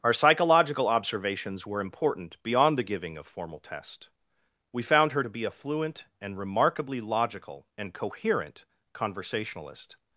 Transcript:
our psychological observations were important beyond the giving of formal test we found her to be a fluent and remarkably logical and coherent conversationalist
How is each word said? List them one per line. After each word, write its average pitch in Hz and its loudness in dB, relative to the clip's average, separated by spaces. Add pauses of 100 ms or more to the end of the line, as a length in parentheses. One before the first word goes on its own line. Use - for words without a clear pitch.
our 120 4
psychological 156 6
observations 101 -2
were 104 -4
important 95 -4
beyond 131 4
the 127 0
giving 87 -6
of 76 -14
formal 82 -10
test - -14 (640)
we 123 -4
found 151 6
her 135 0
to 123 -2
be 110 -6
a 101 -2
fluent 156 -6 (160)
and 101 -8
remarkably 127 0
logical 107 -4 (100)
and 101 -8
coherent 110 -4 (300)
conversationalist 95 -8 (180)